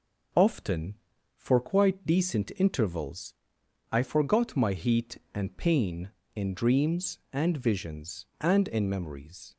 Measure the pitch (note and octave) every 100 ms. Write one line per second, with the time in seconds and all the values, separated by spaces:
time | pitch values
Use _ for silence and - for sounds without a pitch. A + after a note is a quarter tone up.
0 | _ _ _ - G#3+ - - E2 F2 G#2
1 | _ _ _ _ - B2 - G3 G3+ F#3+
2 | - F3+ F3+ G#2+ G2+ - G2+ - G2+ E2+
3 | C#2+ E2+ - _ _ _ _ _ _ A2+
4 | C3 D3+ D3 A3 A#3+ C#3 G#2+ F2+ G#2+ A#2
5 | A#2 - _ G#2 G2 - E3+ D#3+ F#2+ E2+
6 | F2+ _ _ - G2 F#2+ A#2 C3+ D3+ E3+
7 | - - _ C3+ E3+ D3+ A#2+ G2+ E2 D2+
8 | D#2 - - _ D#3+ G3+ F#3+ A2+ G2 G2
9 | E2 C#2+ D2 - -